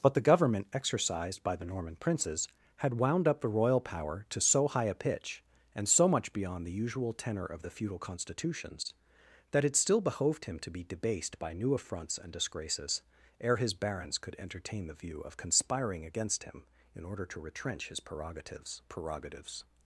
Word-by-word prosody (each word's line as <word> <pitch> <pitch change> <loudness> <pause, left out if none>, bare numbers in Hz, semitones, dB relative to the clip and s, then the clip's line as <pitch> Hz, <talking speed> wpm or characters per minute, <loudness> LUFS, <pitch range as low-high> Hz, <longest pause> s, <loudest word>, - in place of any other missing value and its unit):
But 135 - +7
the - - +2
government 130 - +7
exercised 95 -8 -1
by 90 - 0
the 85 - -11
Norman 85 -2 -7
princes 150 - 0 0.3
had 125 -5 0
wound 160 +7 +4
up 150 - +4
the 125 - +1
royal 115 +3 +4
power 85 +1 -7
to - - -3
so 140 0 +8
high 125 -7 +1
a 95 - -3
pitch, - - -4 0.3
and 105 -1 -4
so 170 - +10
much 180 - +2
beyond 90 -4 -5
the 85 - -7
usual 115 +4 -2
tenor 105 -5 -5
of 85 -3 -9
the 90 - -9
feudal 105 -5 -6
constitutions, 150 - -5 0.6
that 145 - +4
it 145 -1 +2
still 205 +9 +7
behoved 150 -5 0
him 80 - -8
to - - -9
be 90 +1 -9
debased 95 +1 -3
by 80 - -7
new 120 +11 +1
affronts 85 - -4
and 85 -2 -15
disgraces, 80 -5 -1 0.4
ere 120 +1 +3
his 120 -5 +1
barons 95 -1 -2
could - - -12
entertain 100 -6 -8
the 80 - -11
view 80 0 -11
of - - -13
conspiring 120 -11 +3
against 105 +6 -2
him - - -16 0.3
in 80 - -12
order 95 +1 -7
to - - -11
retrench - - -7
his - - -5
prerogatives 80 +1 -10
prerogatives. 75 -3 -8
100 Hz, 185 wpm, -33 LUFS, 85-130 Hz, 0.6 s, so